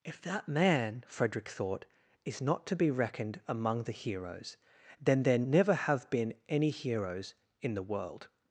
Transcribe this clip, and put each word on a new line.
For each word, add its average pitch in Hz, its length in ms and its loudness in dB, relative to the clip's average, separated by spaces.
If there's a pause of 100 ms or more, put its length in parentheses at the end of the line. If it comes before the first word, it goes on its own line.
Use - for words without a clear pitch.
"If - 180 -12
that 180 260 -6
man," 143 580 2
Frederick - 420 -2
thought, - 380 -4 (400)
"is - 160 -8
not 143 240 0
to 196 100 -2
be 165 140 2
reckoned 113 580 -2
among 113 360 0
the 117 80 -4
heroes, 92 680 -8 (420)
then 135 220 4
there 123 160 4
never 156 380 4
have - 340 0
been 113 240 0 (160)
any 151 220 2
heroes 101 640 -4 (260)
in 117 140 -2
the 95 100 -4
world." 98 420 -6 (240)